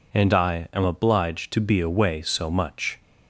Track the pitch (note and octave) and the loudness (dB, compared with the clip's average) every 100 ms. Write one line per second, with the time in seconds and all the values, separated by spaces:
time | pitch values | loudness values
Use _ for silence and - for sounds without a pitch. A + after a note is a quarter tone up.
0 | _ G#2 G2 F#2+ F2 E2+ E2 G2 F#2 E2+ | _ 2 4 4 2 -2 -6 -2 -2 0
1 | A2+ G#2+ E2+ E2 - - G#2 G2 E2+ F2+ | 2 2 0 -6 -6 -4 0 0 0 0
2 | G2 D#2 E2 - E2 F2+ E2 - - - | 0 -2 -6 -6 -2 -2 -4 -6 -10 -10
3 | _ _ | _ _